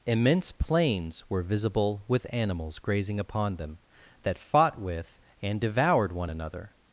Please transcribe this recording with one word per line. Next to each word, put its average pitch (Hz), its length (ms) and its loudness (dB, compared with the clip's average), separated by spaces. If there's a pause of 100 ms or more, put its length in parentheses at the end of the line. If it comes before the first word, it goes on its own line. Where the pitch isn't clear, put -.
"Immense 123 440 4
plains 113 760 0
were 92 140 0
visible 104 640 0
with 123 240 0
animals 90 480 -2
grazing 104 400 -2
upon 101 380 -2
them, 78 200 -10 (460)
that 95 140 -2
fought 151 420 2
with 87 400 -6 (240)
and 101 180 -2
devoured 117 500 2
one 87 180 -4
another. 80 440 -8 (220)